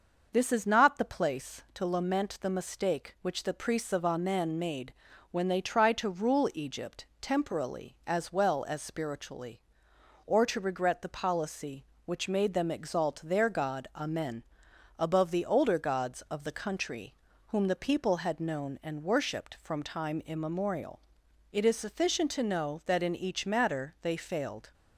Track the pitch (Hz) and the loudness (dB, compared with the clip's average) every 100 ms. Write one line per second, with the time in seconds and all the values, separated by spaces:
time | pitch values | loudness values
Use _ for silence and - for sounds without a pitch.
0 | _ _ _ 226 254 233 202 214 285 - | _ _ _ 2 2 0 4 8 8 6
1 | - - 165 135 - - - - 180 180 | -6 2 0 0 -8 -18 -18 -4 0 0
2 | 180 190 202 - 196 185 - - 196 147 | 2 0 -2 -4 -2 -2 -4 -2 0 0
3 | - _ 185 - - 180 - 233 - 185 | -4 _ -6 -4 -4 -4 0 -2 0 0
4 | 170 165 185 190 165 160 170 139 127 _ | 2 2 0 0 0 0 -2 -4 -8 _
5 | - - _ 175 180 185 - 233 220 226 | -20 -20 _ -2 2 0 0 4 4 4
6 | 214 180 226 277 262 156 143 127 117 - | -4 -2 2 4 2 -2 -8 -8 -10 -12
7 | - _ - 277 294 170 127 131 - _ | -20 _ -2 -2 0 -2 -2 -6 -12 _
8 | - 170 - 185 196 143 - 151 - - | -2 -2 0 2 4 4 -2 -6 -6 -6
9 | 156 143 - 143 123 113 _ _ _ _ | -4 -6 -10 -10 -12 -14 _ _ _ _
10 | - - - 202 233 226 190 180 180 170 | -20 -20 2 4 4 0 -4 2 0 2
11 | 180 - 190 175 151 - 147 139 - _ | -6 -2 0 0 -2 -6 -10 -12 -18 _
12 | - 170 - 190 202 185 170 143 151 175 | -6 -4 0 2 2 2 0 -2 -2 0
13 | 151 - 160 190 226 175 135 135 127 - | 0 -2 -2 2 2 0 -2 -4 -10 -6
14 | 151 160 147 117 - _ - - - - | -4 -2 -2 -6 -12 _ -20 -20 -20 -4
15 | 165 185 180 175 - 226 277 170 151 131 | 2 4 4 0 2 2 4 2 0 -2
16 | 127 - - 156 147 - 208 190 - 120 | -2 -8 -10 -8 -8 -6 -6 -4 -6 -8
17 | 95 _ _ _ _ 214 190 180 - 294 | -12 _ _ _ _ 0 2 0 0 2
18 | 226 175 175 156 165 151 139 135 156 151 | 2 2 0 -2 -2 -4 -6 -8 -8 -8
19 | 160 247 - - - - - 151 147 165 | 0 0 0 -6 -10 -20 -6 -6 -6 -6
20 | 156 156 - 160 156 175 202 170 - - | -4 -4 -6 -6 -4 -2 -2 -2 -6 -16
21 | _ _ _ _ _ 208 220 226 208 - | _ _ _ _ _ 2 2 2 -6 0
22 | 339 - 302 - 220 180 147 156 - 180 | 2 2 0 0 0 0 0 -4 0 2
23 | 175 175 185 - 196 220 233 139 139 _ | 2 0 -2 -4 0 2 2 0 -6 _
24 | 170 165 - 160 135 107 - _ _ | -4 -4 -4 -4 -4 -8 -16 _ _